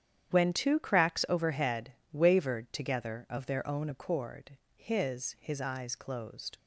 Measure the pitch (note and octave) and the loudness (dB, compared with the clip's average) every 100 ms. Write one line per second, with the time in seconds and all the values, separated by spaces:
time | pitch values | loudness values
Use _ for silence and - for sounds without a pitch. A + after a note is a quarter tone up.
0 | _ _ _ F3+ F3 F3 C#4 D4+ - G3 | _ _ _ 4 4 2 2 0 4 4
1 | E3 - - E3+ E3 C#3+ C3+ A#2 A#2 _ | 6 2 0 2 2 0 0 -2 -6 _
2 | _ D3 E3+ F#3 C#3 A#2 A#2+ - C3 B2+ | _ 4 6 6 2 -4 -6 -8 -2 -2
3 | A2+ A2+ - B2 C3 C3+ - D3 D3+ C3+ | -4 -8 -6 -8 -2 -4 -2 -4 -4 -8
4 | - D#3+ A#2+ - - C#3 _ _ - A3 | -4 -2 -2 -10 -16 -20 _ _ -4 0
5 | C#3 B2 - - - C#3+ C3+ C3 B2 - | 0 -2 -8 -10 -8 -4 -4 -6 -6 -8
6 | - B2 A2 A2+ - - | -6 -6 -8 -10 -12 -12